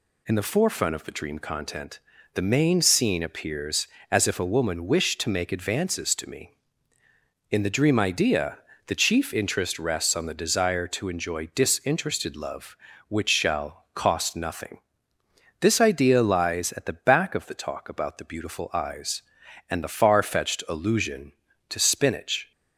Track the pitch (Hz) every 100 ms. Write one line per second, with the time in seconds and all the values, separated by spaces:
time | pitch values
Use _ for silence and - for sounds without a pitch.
0 | _ _ - 110 - 202 220 - 85 78
1 | - - 76 76 - 76 71 78 71 -
2 | _ - _ - 92 127 160 180 156 -
3 | 117 87 80 - 82 76 73 78 - -
4 | - 101 107 - 90 120 117 85 87 170
5 | 180 - - 92 90 92 - 120 185 -
6 | - - - 69 - _ _ _ _ _
7 | _ _ _ _ _ 104 101 101 151 123
8 | 98 90 240 95 71 - _ - - 98
9 | - 233 - 110 101 - 90 - 82 78
10 | - 87 82 78 82 95 90 90 87 -
11 | 98 87 87 80 80 - 131 - 131 160
12 | 156 - 85 73 71 69 - - - -
13 | _ 104 - - 90 76 76 - _ -
14 | 98 82 - 82 82 - - - _ _
15 | _ _ _ _ _ _ 190 - 226 175
16 | 131 127 110 92 85 87 87 - - 82
17 | - 139 185 - - - - 69 - -
18 | 73 - - 82 80 - 87 85 71 73
19 | - - _ _ - - _ 87 76 -
20 | 110 104 - 85 76 - - 82 95 113
21 | 78 67 73 _ _ _ _ - - -
22 | 139 92 - - - _ _